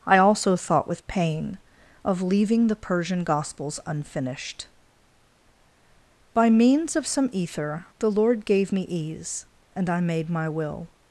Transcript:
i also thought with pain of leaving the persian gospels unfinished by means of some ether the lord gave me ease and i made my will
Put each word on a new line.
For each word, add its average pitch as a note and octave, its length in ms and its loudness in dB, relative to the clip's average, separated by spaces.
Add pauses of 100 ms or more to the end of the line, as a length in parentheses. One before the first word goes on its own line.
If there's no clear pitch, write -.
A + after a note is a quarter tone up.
i F#3 120 6
also G3 380 4
thought E3 320 0
with - 200 -6
pain D#3+ 520 -4 (460)
of F#3 160 0
leaving G#3 460 2
the G#3+ 80 2
persian F3 480 -2
gospels D3+ 600 -4
unfinished C#3+ 840 -8 (1700)
by A#3 160 4
means B3+ 460 4
of D4 120 -2
some C4+ 260 0
ether D#3+ 540 -6 (120)
the A3 120 2
lord G#3+ 340 2
gave G3 280 2
me F#3+ 120 -2
ease D#3+ 640 -8 (280)
and F#3 140 -2
i F3 120 -2
made E3 280 -2
my D#3+ 200 -2
will D#3 400 -6 (220)